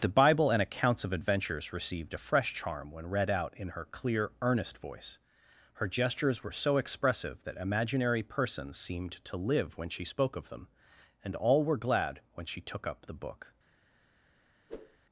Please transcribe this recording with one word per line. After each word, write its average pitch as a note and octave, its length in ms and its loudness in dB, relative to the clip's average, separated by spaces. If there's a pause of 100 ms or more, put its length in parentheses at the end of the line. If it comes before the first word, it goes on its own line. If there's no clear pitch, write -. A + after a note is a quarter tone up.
The G2+ 80 2
Bible D3 400 6
and A2 140 4
accounts - 400 2
of F#2+ 100 0
adventures F2+ 580 0
received E2 440 -4
a - 80 -10
fresh - 320 0
charm D2 340 -6
when D#2+ 220 -8
read G2+ 180 2
out F2+ 260 -2
in F#2+ 140 -6
her E2 160 -8
clear A2 460 -2 (100)
earnest B2 380 0
voice; - 400 -10 (540)
her G#2+ 140 -2
gestures B2 560 0
were - 80 -6
so C#3+ 260 2
expressive - 680 0
that - 140 -8
imaginary A#2 680 0
persons - 540 -2
seemed F2+ 340 0
to - 260 -10
live G2+ 400 0
when E2+ 120 -6
she - 140 -6
spoke - 320 -2
of D#2+ 140 -8
them, - 200 -14 (540)
and F#2 120 -4
all C3 280 6
were D3 140 2
glad G#2 440 0 (120)
when E2+ 140 -8
she - 140 -8
took - 260 -8
up D2+ 180 -8
the - 80 -12
book. C#2+ 400 -12 (1600)